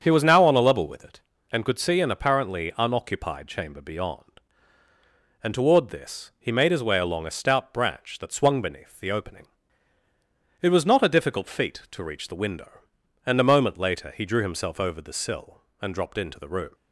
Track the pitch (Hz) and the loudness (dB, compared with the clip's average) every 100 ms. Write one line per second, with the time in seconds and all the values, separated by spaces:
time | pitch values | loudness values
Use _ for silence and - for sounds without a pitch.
0 | 170 160 156 170 170 131 123 123 76 64 | 4 4 8 8 8 8 6 4 -2 -8
1 | - - _ _ _ 117 110 127 - 180 | -20 -20 _ _ _ -4 -2 -2 0 0
2 | 156 95 143 139 104 92 82 - 117 123 | 0 0 0 0 0 -4 -6 -2 -2 -2
3 | - 101 87 71 73 - 80 71 71 80 | -4 -8 -6 -10 -10 -10 -10 -12 -12 -6
4 | 90 - _ _ _ _ _ _ _ _ | -6 -8 _ _ _ _ _ _ _ _
5 | _ _ _ _ 113 117 135 170 120 73 | _ _ _ _ -8 -2 4 4 2 -14
6 | 65 - - _ - 117 160 170 113 95 | -14 -16 -18 _ -4 0 0 0 0 0
7 | 87 82 80 - - 135 - 120 117 69 | 0 -4 -6 -4 0 0 -2 -4 -4 -4
8 | - - 85 - 143 135 92 71 - - | -18 -16 -12 0 0 0 -4 -10 -20 -10
9 | 95 104 - 95 - _ _ _ _ _ | -6 -6 -6 -20 -20 _ _ _ _ _
10 | _ _ _ _ _ _ 180 180 156 262 | _ _ _ _ _ _ 2 2 4 4
11 | 196 165 151 101 - - 123 - - - | 4 2 0 -6 -8 -4 -4 -6 -18 -12
12 | 82 76 - 87 104 87 - - _ _ | -10 -10 -12 -6 -6 -6 -14 -20 _ _
13 | _ _ - 127 127 143 117 85 92 90 | _ _ -2 2 4 4 2 -2 -4 -4
14 | - - 98 117 101 82 92 - 92 80 | -8 -10 -2 -2 -2 -4 -8 -4 -6 -6
15 | 78 - - 82 - - _ _ 101 92 | -10 -8 -8 -8 -12 -20 _ _ -8 -6
16 | 87 107 87 67 71 92 76 _ _ | -6 -6 -8 -10 -8 -8 -8 _ _